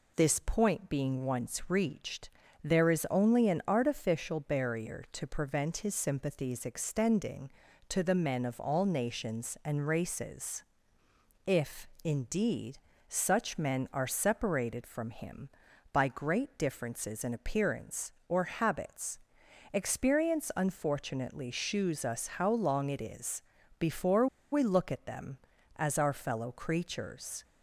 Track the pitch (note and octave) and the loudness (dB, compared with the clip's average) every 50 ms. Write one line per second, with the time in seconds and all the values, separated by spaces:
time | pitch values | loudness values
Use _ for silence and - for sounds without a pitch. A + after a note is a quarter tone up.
0 | _ _ _ - E3 D3 - - - - - - A3+ G#3+ D#3+ - - - D3+ C#3+ | _ _ _ 4 4 4 4 2 0 0 4 4 4 4 4 0 -4 -2 0 0
1 | C3+ C3 C3 C3 C3 C3 C3 B2 A#2+ - - - - - F3 G3 F#3+ C3+ - - | 2 0 0 0 0 0 0 -2 -2 -4 -6 -8 -2 0 2 2 2 0 -4 -8
2 | - - - - - - _ - - - - - - D3 E3 E3 E3 E3 E3 D3+ | -10 -12 -10 -10 -12 -16 _ -20 -20 -20 -20 -12 0 4 6 6 8 6 4 2
3 | - - - F#3 G3+ A3 A#3 B3 A#3 G#3 E3+ D#3 - - G3 A3+ B3+ D4+ C#4 - | 0 2 4 4 6 6 6 6 6 4 4 2 2 2 2 4 4 2 0 0
4 | - F#3 E3 C#3+ - - E3 D#3 C#3+ - D3 C3+ C3 B2 A#2 A2+ A2 - - - | 0 0 0 0 0 -4 -4 -6 -2 0 0 0 0 0 -2 -4 -6 -8 -10 -12
5 | - - - - C#3+ C3+ - - D3+ C#3 - D3 C#3+ D#3+ E3 - - G3+ - - | -12 -14 -10 -10 -8 -4 -2 -4 -2 -2 0 -2 -2 -2 -4 -2 -4 -4 -4 -2
6 | - D#3 C#3 C3+ - D3 - - C#3 B2+ B2 - - B2 - - - - - - | -2 0 -2 -2 -4 -6 -4 -4 -4 -4 -4 -4 -6 -8 -6 -6 -8 -4 0 2
7 | A3 A3+ A3+ G3 - - - - C3+ C#3 - - - - - _ - _ - F#3+ | 4 4 4 2 2 -4 -8 -10 -14 -16 -16 -20 -20 -20 -20 _ -10 _ -2 0
8 | F3 F3+ F#3 F3+ E3+ C#3 C3 B2 B2 B2 A#2+ - - C3+ D3 E3+ G3 G3+ E3+ C#3 | 2 4 4 4 4 2 2 0 0 -2 -4 -4 -4 0 0 2 2 2 2 2
9 | A#2+ A#2+ - - - A2+ A2 A2+ A#2 - - - _ D3+ D3 D3 C#3+ D3+ D#3 E3 | 0 -2 -4 -6 -6 -4 -4 -4 -6 -8 -10 -8 _ -2 -2 0 2 2 2 0
10 | F3+ - - - - - - - - - - - - _ _ _ _ _ _ _ | 0 -2 -4 -6 -8 -8 -10 -12 -10 -10 -10 -10 -12 _ _ _ _ _ _ _
11 | _ _ _ _ _ _ _ _ _ - F#3+ E3+ C#3+ - - - - - - - | _ _ _ _ _ _ _ _ _ 2 4 4 4 0 -6 -16 -16 -18 -20 -6
12 | - E3 D3 C#3+ B2 - - F#3 A3 A#3+ F3 G#2+ G#2+ A#2 C#3 - _ - _ _ | -2 0 0 0 -2 -2 0 0 2 2 0 -2 -4 -8 -12 -14 _ -20 _ _
13 | _ _ - - - - F#3 A#3 - - - - D#3 C#3 C3+ C3 C3 - - C#3 | _ _ -4 -2 2 2 2 2 0 -2 -4 -2 0 0 0 0 -2 -2 -2 -4
14 | C3 B2 - - - G3+ A3 - - G#3 E3 C3+ A#2+ A#2 A2 B2 - - - - | -2 -2 -2 0 2 0 2 2 0 0 0 0 0 -2 -4 -8 -10 -10 -8 -8
15 | A2+ A#2+ A2+ - - - - - C3 C#3 _ _ _ - - - _ - - C#3+ | -8 -8 -8 -10 -12 -12 -12 -14 -16 -16 _ _ _ -20 -20 -20 _ 0 2 4
16 | C3+ C3+ - - D3 D3 E3+ A#3 C#4 - _ - D#3+ C3+ - - B2 A#2+ A#2 - | 4 4 0 -4 -2 0 0 0 0 -4 _ -2 -2 -2 -2 -2 -8 -8 -6 -6
17 | - G#3 - - - A#3+ A#3+ - _ - - G#3+ G#3 E3+ A2+ A#2+ - - - - | -6 -6 -6 -6 -4 -4 -6 -4 _ -2 0 2 2 2 0 -2 -8 -10 -8 -8
18 | - - - _ _ _ E3+ F#3 F3 - - - A3+ A3 E3+ - - - _ - | -8 -10 -12 _ _ _ 0 0 0 0 -2 0 0 0 2 0 -6 -10 _ -10
19 | - - - - - _ _ - - - - - - - - G3+ F#3 - - - | -10 -10 -10 -12 -16 _ _ -20 -20 -20 -20 -20 -16 -4 -4 -4 -2 -2 -2 2
20 | - B3+ C#4+ D4+ D#4+ E4 E4 D#4 - - - - F#3 F#3+ - - - D#3 C#3+ C#3+ | 4 4 4 4 4 2 0 0 -2 -4 -2 0 0 0 0 0 -2 -2 -2 -2
21 | - - C#3+ C3 B2+ - - D3+ C3+ B2 - - - - - G3+ G3 F3+ D#3+ - | -4 -6 -4 -4 -4 -6 -6 -8 -8 -6 -4 -4 -4 -2 0 0 0 0 0 0
22 | - B2 A2+ - - - - - F3+ G3+ A#3 A#3 G3+ D3 C3+ C#3 C#3+ C#3 C#3+ C3 | -2 -4 -2 -4 -6 -8 -4 -2 0 2 2 2 2 2 2 2 0 -2 -2 -4
23 | A2 - - B2+ B2 - - - _ _ _ _ _ _ - _ E3+ D#3+ - - | -6 -10 -10 -10 -8 -8 -8 -8 _ _ _ _ _ _ -4 _ -2 -2 0 0
24 | - F3+ F#3+ G#3+ B3 C4 _ _ _ _ C#4+ D4 C4+ G#3+ F3+ F3+ - - C#3 - | 2 4 4 4 4 2 _ _ _ _ 2 2 4 6 4 4 2 2 -6 -6
25 | _ - A#2 - - B2+ C3+ - _ _ _ _ _ _ - - D3+ D3 - D#3+ | _ -10 -10 -8 -10 -10 -12 -14 _ _ _ _ _ _ -4 -2 0 0 2 2
26 | D3 C#3+ C3+ - - C#3+ A#2+ A2 A#2 B2 - - - - D#3+ E3+ F3 - - - | 2 2 0 -2 -4 -4 -2 -2 -4 -6 -8 -8 -4 -2 0 0 -2 -4 -6 -8
27 | G#2 - - - - - - - - _ _ _ | -8 -8 -10 -12 -12 -12 -12 -12 -14 _ _ _